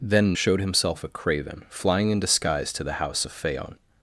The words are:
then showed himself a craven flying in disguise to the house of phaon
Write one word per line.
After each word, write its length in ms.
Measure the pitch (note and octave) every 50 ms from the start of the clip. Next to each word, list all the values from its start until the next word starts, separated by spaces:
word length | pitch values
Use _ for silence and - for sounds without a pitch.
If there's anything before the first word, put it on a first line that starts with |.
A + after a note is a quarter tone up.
| C3
then 300 | G#2 G#2 G#2 G#2 G2
showed 280 | F2+ - - G2 F#2+ G2
himself 440 | G2 F#2+ F2+ - - F2+ E2 - -
a 40 |
craven 560 | D#2 - - - F2 D#2 D2 C#2 C#2+ D2 - - -
flying 420 | - - - F#2+ F2+ F#2+ G#2 G#2+
in 80 | G#2+ G2+
disguise 520 | F#2 - - - - E2 D#2+ D2+ C2+ - -
to 100 | - -
the 100 | D2 C#2+
house 320 | - D2+ D2 - - -
of 80 | -
phaon 440 | - - - - - G2 F#2+ - - _ _ _ _ _